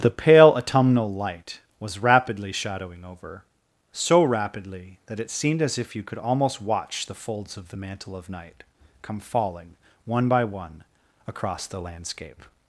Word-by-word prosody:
The 120 - +4
pale 155 +4 +9
autumnal 125 -4 +2
light 95 -4 -9 0.2
was 105 -2 -10
rapidly 120 -4 +2
shadowing 95 -3 -8
over, 90 0 -17 0.5
so 170 +1 +4
rapidly 95 - -5
that 110 +2 -12
it 115 - -8
seemed 155 +2 -2
as 135 -6 -1
if 120 -2 -8
you 110 - -7
could 115 +3 -13
almost 130 +3 -2
watch 110 +1 -4
the - - -13
folds 105 -2 -11
of 100 -3 -17
the 90 - -15
mantle 95 0 -13
of 90 0 -16
night 85 -3 -16 0.4
come 105 -1 -10
falling 90 -6 -6 0.3
one 120 +2 -1
by 125 -1 +2
one 90 -7 -13 0.4
across - - -7
the 95 -2 -11
landscape. 85 -1 -13
105 Hz, 160 wpm, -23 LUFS, 95-120 Hz, 0.5 s, pale